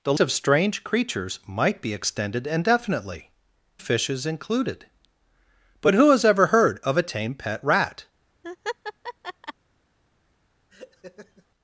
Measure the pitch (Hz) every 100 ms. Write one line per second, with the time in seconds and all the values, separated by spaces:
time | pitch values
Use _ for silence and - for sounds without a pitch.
0 | - 151 156 - - 143 202 202 - 226
1 | 247 - 92 - - 98 156 - 110 104
2 | - - 104 117 139 160 170 240 220 139
3 | 101 85 - _ _ _ _ _ - 117
4 | - 131 147 160 - 233 208 - - _
5 | _ _ _ _ _ _ _ _ 151 196
6 | 294 262 220 196 180 226 185 98 135 143
7 | 170 107 110 135 - 110 139 185 - -
8 | - _ _ _ 339 359 427 480 415 _
9 | 466 - 349 - - - _ _ _ _
10 | _ _ _ _ _ _ _ _ - _
11 | 180 - - 202 _ _